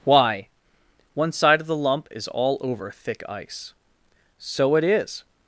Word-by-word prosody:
Why! 125 -8 +5 0.7
one 155 +3 -1
side 155 0 +6
of 160 - -14
the 160 - -1
lump 145 0 -1
is 110 -1 -8
all 130 +3 -1
over 125 -7 -6
thick - - -7
ice. - - -11 0.6
So 135 +2 +1
it 160 - +4
is. 205 +6 0
140 Hz, 155 wpm, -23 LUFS, 125-155 Hz, 0.7 s, side